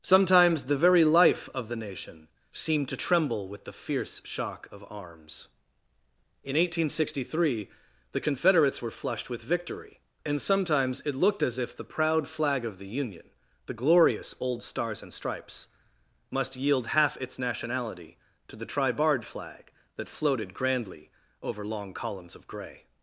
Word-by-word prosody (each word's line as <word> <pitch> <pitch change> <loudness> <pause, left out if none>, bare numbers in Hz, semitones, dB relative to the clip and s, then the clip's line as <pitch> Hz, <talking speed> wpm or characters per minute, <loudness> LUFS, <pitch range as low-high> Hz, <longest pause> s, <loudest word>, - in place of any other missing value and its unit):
Sometimes 180 -4 +6
the 145 +2 0
very 175 +2 +6
life 165 +3 +5
of 130 -4 -5
the 120 - -5
nation 95 -7 -9 0.2
seemed 150 -3 +1
to - - -2
tremble 130 - +1
with 100 0 -12
the - - -9
fierce - - -3
shock - - -4
of 100 0 -14
arms. 85 -6 -10 0.9
In 135 +1 -6
eighteen 165 0 +3
sixty 145 -4 +2
three 145 - 0 0.5
the - - -1
Confederates 150 0 +3
were 115 -2 -5
flushed 120 -4 -3
with 120 -2 -5
victory, 175 +1 -4 0.3
and 145 -1 0
sometimes 150 -10 +3
it 145 -2 -3
looked 200 +8 +2
as 125 0 +1
if 125 - -4
the - - -11
proud 155 -1 +1
flag 145 -5 0
of 110 -5 -6
the 100 - -11
Union, 115 -5 -5 0.4
the - - -8
glorious 165 +7 +4
old 125 -2 -3
Stars 115 -3 -2
and - - -7
Stripes, - - -5 0.6
must 135 0 0
yield 130 -1 0
half 150 -1 +4
its 130 -1 -2
nationality 120 -7 -4 0.3
to - - -12
the 115 +1 -8
tri 135 -2 0
barred 145 -2 +1
flag - - -10 0.3
that - - -6
floated 130 -11 -1
grandly 120 -11 -3 0.3
over 105 -2 -5
long 105 -3 -6
columns 95 -7 -6
of - - -21
gray. - - -11
130 Hz, 160 wpm, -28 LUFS, 110-155 Hz, 0.9 s, Sometimes